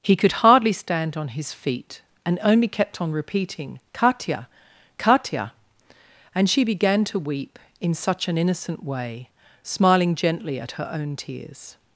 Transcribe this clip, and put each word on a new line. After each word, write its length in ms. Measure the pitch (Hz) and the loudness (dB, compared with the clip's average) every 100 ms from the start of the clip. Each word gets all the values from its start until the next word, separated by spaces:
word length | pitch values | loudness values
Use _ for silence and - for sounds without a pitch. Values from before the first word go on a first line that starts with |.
He 140 | - | 4
could 160 | 190 196 | 4 4
hardly 400 | - 226 254 226 | 4 6 6 4
stand 420 | 190 - 170 160 | -2 -4 -4 -4
on 140 | 156 147 | -6 -8
his 240 | 120 147 | -8 -10
feet, 480 | - - 123 - - _ _ | -6 -4 -4 -8 -20 _ _
and 140 | - 175 | -4 2
only 260 | 208 226 233 | 4 4 2
kept 320 | - - - | 0 -2 0
on 100 | 170 | -4
repeating, 680 | 156 151 196 185 - 135 127 _ | -2 -2 -4 -4 -8 -12 -14 _
"Katya, 540 | - 240 - - 127 117 _ _ _ _ - | 2 2 2 -6 -6 -8 _ _ _ _ -2
Katya..." 560 | 214 262 - 135 104 _ _ _ _ _ _ _ _ | 4 4 2 -6 -6 _ _ _ _ _ _ _ _
and 160 | 185 190 | 0 2
she 140 | - | 2
began 400 | 233 190 196 202 | 0 2 2 2
to 140 | 208 190 | 0 -2
weep 400 | 147 139 - - _ _ | -4 -6 -8 -16 _ _
in 140 | 175 | -2
such 340 | 160 - 180 - | 0 -2 -2 -2
an 100 | 165 | 0
innocent 460 | 175 180 - 160 | 0 -2 -6 -8
way, 460 | 147 131 120 117 127 _ _ _ | -6 -6 -6 -10 -16 _ _ _
smiling 520 | - - 185 185 175 | -14 2 6 6 4
gently 440 | 160 170 165 190 131 | 2 0 -2 -6 -6
at 140 | 120 | -8
her 160 | - - | -8 -8
own 240 | 156 147 | -6 -6
tears. 600 | 143 - 123 - - - - _ | -8 -10 -12 -12 -18 -20 -20 _